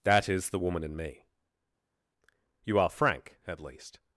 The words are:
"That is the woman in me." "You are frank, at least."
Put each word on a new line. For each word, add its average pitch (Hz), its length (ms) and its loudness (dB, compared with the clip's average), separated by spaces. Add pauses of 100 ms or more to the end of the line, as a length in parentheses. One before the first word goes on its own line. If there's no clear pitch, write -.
"That 101 240 4
is 92 220 -2
the - 80 -4
woman 87 260 -2
in 76 140 -8
me." 78 300 -10 (1400)
"You 104 140 2
are 90 120 4
frank, - 580 -2
at 82 120 -10
least." 67 380 -18 (180)